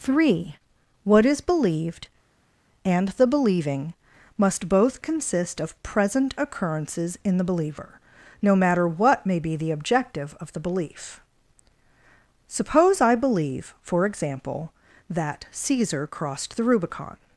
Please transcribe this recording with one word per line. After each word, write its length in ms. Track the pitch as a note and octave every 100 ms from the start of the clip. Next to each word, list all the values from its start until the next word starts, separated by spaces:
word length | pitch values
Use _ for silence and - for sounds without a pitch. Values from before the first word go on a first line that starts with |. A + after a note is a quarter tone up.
Three, 540 | - C#4+ D#4 E3+ E3+ - _ _ _ _
What 240 | G3+ G#3+ A#3+
is 140 | C#4+
believed, 640 | - F4 G#3+ D#3 E3 - - _ _ _ _ _ _ _
and 260 | F#3+ F3+ F#3+
the 180 | - B3+
believing, 640 | C#4+ A#3+ F3+ D3 C#3 D#3 - _ _ _ -
must 320 | G3 - F3
both 320 | F#3+ B3 -
consist 600 | - D#4+ - F3 F3 -
of 200 | D#3+ -
present 500 | - A3 G3+ C4+ C4+ -
occurrences 800 | D4 - F3 D#3 D3+ - E3+ F3
in 140 | G3+ F3+
the 60 |
believer, 560 | F#3 F3 D#3 C#3+ - - _ - - -
no 140 | G#3 F#3+
matter 320 | F#3 F3 F3
what 400 | D#3+ A#3 C4+ F#3+
may 140 | F3
be 180 | D#3+ D#3
the 140 | D#3+
objective 680 | D3+ D3+ A#3+ B3 D3+ C#3+ -
of 140 | E3
the 60 | E3+
belief. 600 | F3 F#3 D#3 - - - _ _ _ _ _ _ _ _ _ _ _ _ _
Suppose 560 | - - D4 F4+ G4
I 120 | A#3
believe, 600 | A#3+ C4+ G3+ D3 B2+ - -
for 240 | - F3 G3+
example, 680 | G3+ D3+ C3+ - C3 D#3+ _ _ _ _
"that 340 | E3+ D3+ - -
Caesar 540 | - - C4 G#3 D3 D3+
crossed 500 | - D3+ C3+ - -
the 80 |
Rubicon." 540 | A#3 A#3 E3+ - - - _